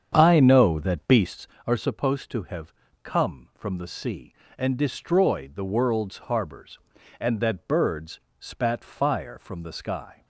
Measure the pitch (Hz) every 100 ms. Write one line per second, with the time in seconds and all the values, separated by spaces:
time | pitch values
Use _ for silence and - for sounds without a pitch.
0 | _ 151 165 170 127 131 101 80 87 85
1 | - 127 92 - - _ - 120 - -
2 | 139 139 - 113 87 85 80 _ _ _
3 | - 175 165 151 - _ 104 90 87 -
4 | 127 95 62 _ _ - 131 127 143 -
5 | - 175 180 87 69 73 98 110 127 113
6 | 101 - - 117 85 73 - - _ _
7 | - _ 117 110 113 98 - 156 123 78
8 | 80 - _ _ - - 117 120 - -
9 | 143 139 131 120 - 90 82 - - 90
10 | 98 -